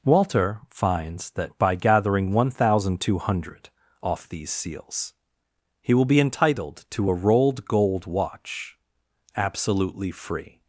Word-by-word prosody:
Walter 135 - +3
finds 90 -3 -3
that - - -7
by 95 -1 +4
gathering 100 -1 +3
one 120 +4 +4
thousand 105 -7 +2
two 95 -2 0
hundred 90 -5 -5 0.3
off - - -4
these 75 -3 -9
seals - - -5 0.7
he 120 - +2
will 130 +1 +5
be 140 +2 +6
entitled 145 +2 +1
to 100 -3 -1
a 95 - +3
"rolled 120 +9 +3
gold" 100 -5 +1
watch - - -5 0.6
absolutely 95 -1 -1
free! - - -9
100 Hz, 130 wpm, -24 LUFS, 95-125 Hz, 0.7 s, be